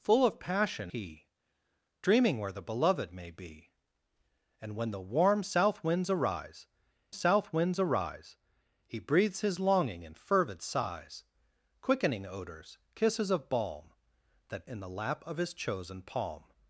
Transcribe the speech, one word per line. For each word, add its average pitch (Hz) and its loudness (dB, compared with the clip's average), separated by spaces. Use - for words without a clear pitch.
Full 254 6
of - 0
passion 185 -2
he, 87 -8
Dreaming 202 6
where 98 -4
the 92 -8
beloved 123 2
may 87 -10
be; 82 -16
And 107 -8
when 113 -2
the 98 -6
warm 175 2
south 190 2
winds 175 0
arise 95 -2
south - 2
winds 170 2
arise, 95 -2
He 113 -8
breathes 185 2
his 190 -2
longing 165 2
in 80 -14
fervid 156 0
sighs, 98 -6
Quickening 151 0
odors, 87 -12
kisses 214 0
of 170 0
balm, 95 -2
That - -10
in 113 -10
the 95 -10
lap 107 -4
of 165 -6
his 170 -4
chosen 92 -6
palm. 87 -6